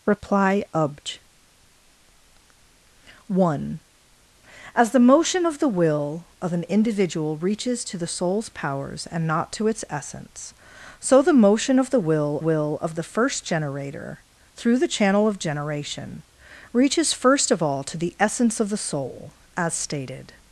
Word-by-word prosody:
Reply 200 -1 +2
Obj. 155 -2 -3 2.1
One: 165 - -1 0.9
As 235 -2 +3
the 255 -2 +7
motion 330 +7 +5
of 325 -4 -2
the 315 - +2
will 160 - -1 0.2
of 180 -1 -4
an 175 -1 -2
individual 180 -5 0
reaches 220 +8 -3
to 195 - -8
the 170 - -5
soul's 190 +6 -3
powers 140 -3 -7
and 170 -1 -3
not 160 +1 -2
to 215 -1 -2
its 220 0 -2
essence, - - -11 0.4
so 265 0 +6
the 355 +4 +3
motion 225 +2 +5
of 265 0 +1
the 260 - +4
will 155 -5 -1
will 155 -2 -1
of 170 -1 -5
the 165 - -5
first 225 - -1
generator, 145 -1 -6 0.4
through 240 +1 +2
the 345 - +2
channel 205 - +2
of 205 -3 -1
generation, 145 -2 -6 0.5
reaches 280 +5 +3
first 270 +2 +4
of 240 -7 +2
all 140 -4 -1
to 140 +5 -9
the 175 +1 -4
essence 220 +3 +2
of 215 -3 0
the 215 - -3
soul, 145 -3 -7 0.2
as 170 -2 -2
stated. 135 -5 -6
185 Hz, 145 wpm, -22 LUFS, 155-235 Hz, 2.1 s, the